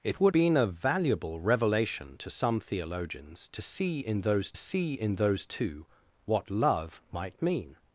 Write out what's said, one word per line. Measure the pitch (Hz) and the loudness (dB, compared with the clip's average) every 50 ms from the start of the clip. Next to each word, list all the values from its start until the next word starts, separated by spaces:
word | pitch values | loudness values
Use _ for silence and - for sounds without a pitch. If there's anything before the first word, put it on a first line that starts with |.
| - | -2
It | - 165 - | -2 0 4
would | 190 196 | 4 6
been | 180 165 165 170 160 | 6 6 6 6 6
a | 143 120 | 6 4
valuable | 101 87 82 - 131 156 190 180 147 110 82 - 80 82 82 | 2 0 0 0 0 0 2 2 2 2 0 -2 -6 -6 -2
revelation | 82 104 120 117 117 107 107 107 113 - - - 71 69 67 - | 2 2 4 4 4 2 4 2 0 0 -4 -10 -10 -12 -12 -12
to | - - | -10 -8
some | - - 131 120 113 110 | -4 0 0 0 0 0
theologians | - - 107 92 82 82 87 90 87 80 - 69 73 73 80 - - - | -2 -2 -4 -4 -4 -4 -4 -4 -4 -6 -8 -12 -12 -14 -14 -14 -12 -12
to | - - | -10 -8
see | - - - - 190 180 165 143 | -6 -6 -2 -2 -2 -2 -2 -4
in | - 110 107 101 | -2 -2 -2 0
those | 95 107 104 101 98 - - | 2 2 2 2 0 -2 -6
see | - - - - 190 180 160 139 | -8 -6 -2 -2 0 0 -2 -2
in | - 107 107 98 | -2 -2 -2 0
those | 90 107 104 98 95 - | 2 2 2 2 0 -2
two | _ - - 127 90 73 76 - _ _ _ _ _ _ _ _ | _ -4 -4 -4 -4 -4 -8 -14 _ _ _ _ _ _ _ _
what | - 110 104 - - | 0 0 0 0 -2
love | 95 107 135 151 110 82 80 82 - - _ _ | -2 0 2 2 2 0 -2 -6 -12 -18 _ _
might | - 87 92 95 - _ | -8 -6 -6 -6 -6 _
mean. | - 170 180 131 82 71 67 _ _ _ | -2 -2 -2 -2 -6 -10 -18 _ _ _